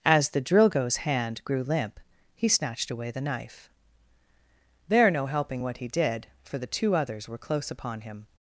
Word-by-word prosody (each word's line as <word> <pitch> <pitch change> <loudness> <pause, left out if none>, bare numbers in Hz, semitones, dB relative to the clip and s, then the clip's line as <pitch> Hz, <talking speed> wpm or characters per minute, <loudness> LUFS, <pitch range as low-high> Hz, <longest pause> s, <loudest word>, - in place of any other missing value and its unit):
As 155 -3 +7
the 140 - -1
Drilgo's 140 - +5
hand 120 -7 -2
grew 135 -2 -2
limp 140 -6 -2 0.4
he 230 - 0
snatched 155 - +2
away 120 -1 -6
the 130 - -7
knife. 140 -4 -7 1.2
There 225 0 +7
no 140 -5 -2
helping 135 -3 -3
what 125 -1 -5
he 125 -1 -7
did 120 -6 -1 0.2
for 140 - -7
the 125 - -7
two 210 - +1
others 110 -9 -3
were 115 +1 -10
close 150 +2 -4
upon 115 -3 -8
him. 105 -1 -14
135 Hz, 175 wpm, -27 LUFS, 120-155 Hz, 1.2 s, As